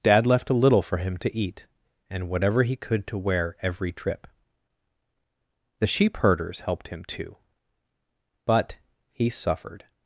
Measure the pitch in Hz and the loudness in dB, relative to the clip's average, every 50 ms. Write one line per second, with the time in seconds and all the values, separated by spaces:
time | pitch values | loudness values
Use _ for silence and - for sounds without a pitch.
0 | - 110 101 107 117 123 123 123 - - 135 120 123 135 127 101 90 - - 87 | 6 6 6 6 6 4 2 2 2 0 0 4 4 6 6 4 4 2 -4 -4
1 | 90 92 92 - - 117 - 113 104 90 - - - _ _ _ _ _ _ _ | -2 -4 -6 -4 -6 -4 -2 -2 -4 -4 -6 -12 -20 _ _ _ _ _ _ _
2 | _ _ 95 90 90 87 90 90 95 101 107 123 123 117 131 - - - 113 107 | _ _ -8 -6 -4 -2 -2 0 2 2 2 2 0 0 -2 -6 -4 -2 -2 -2
3 | 95 - - 98 92 98 92 90 85 85 - _ - 92 90 - 95 87 82 - | -2 -6 -8 -4 -2 0 0 0 0 -4 -6 _ -4 -4 -4 -4 -6 -6 -6 -4
4 | - 95 87 - - - _ _ _ _ _ _ _ _ _ _ _ _ _ _ | -6 -6 -6 -6 -12 -20 _ _ _ _ _ _ _ _ _ _ _ _ _ _
5 | _ _ _ _ _ _ _ _ _ _ _ _ _ _ _ _ 110 104 - - | _ _ _ _ _ _ _ _ _ _ _ _ _ _ _ _ -2 -2 2 2
6 | 202 220 - - - 101 90 82 82 87 87 - - - 90 - - - - 82 | 2 0 2 2 2 2 4 2 -2 -8 -10 -10 -6 -6 -6 -6 -8 -12 -12 -12
7 | 90 - - - - - - _ _ _ _ _ _ _ _ _ _ _ _ _ | -12 -12 -10 -10 -10 -10 -12 _ _ _ _ _ _ _ _ _ _ _ _ _
8 | _ _ _ _ _ _ _ _ _ - 113 113 - - - _ _ _ _ _ | _ _ _ _ _ _ _ _ _ 0 0 0 0 -2 -12 _ _ _ _ _
9 | _ _ _ - 117 120 - - - 95 82 - - - - - - _ _ _ | _ _ _ -2 -2 -2 -2 -4 -4 -4 -4 -4 -6 -18 -18 -18 -20 _ _ _
10 | _ | _